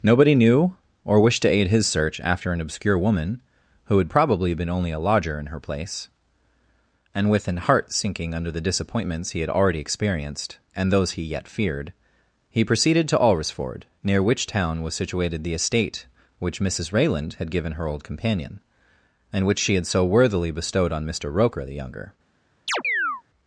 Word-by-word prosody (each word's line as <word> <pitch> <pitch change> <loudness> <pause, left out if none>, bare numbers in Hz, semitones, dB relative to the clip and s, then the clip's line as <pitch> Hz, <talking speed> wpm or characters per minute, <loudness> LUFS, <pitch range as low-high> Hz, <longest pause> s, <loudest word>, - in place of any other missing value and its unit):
Nobody 140 +7 +7
knew, 135 +9 +5 0.3
or 105 +1 +5
wished 115 +2 +5
to - - +6
aid 100 -1 +3
his 110 +1 +4
search 80 -4 0
after 90 +1 -1
an 85 -1 -2
obscure 95 +5 -1
woman, 100 +3 0 0.4
who 100 - +3
had 90 -4 0
probably 95 - +3
been 85 +1 -4
only 90 -2 -2
a 80 - -5
lodger 85 -5 +1
in 75 0 -9
her 80 -1 -11
place; - - -8 1.1
and 100 +1 +1
with 105 -1 +1
an 90 -2 -2
heart 85 - +2
sinking 85 0 -2
under 85 +1 -4
the 85 0 -6
disappointments 90 -1 -3
he 85 - -4
had 80 - -3
already 95 -4 +2
experienced, 75 -2 -4 0.2
and 95 0 -1
those 95 -3 +3
he 90 - -7
yet 80 -4 -8
feared, 70 +1 -4 0.6
he 115 - +2
proceeded 155 +8 +3
to - - +3
Alresford, 75 - 0 0.2
near 100 -1 +2
which 120 +7 +2
town 80 -6 -2
was 80 +1 -5
situated 85 -4 -3
the 85 - -4
estate 95 - 0 0.3
which 90 +1 -5
Missus 90 -4 -2
Rayland 75 +3 +1
had 95 -4 -7
given 85 -2 -3
her 80 0 -6
old 75 -1 -6
companion, 80 +2 -5 0.7
and 95 -1 +1
which 100 - +2
she 105 - +3
had 90 -3 0
so 90 +1 +2
worthily 95 -5 +4
bestowed 85 +2 -1
on 80 0 -4
Mister 80 -2 -5
Roker 100 - +1
the 65 +1 -12
younger. 65 -3 -12
90 Hz, 180 wpm, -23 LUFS, 80-105 Hz, 1.1 s, Nobody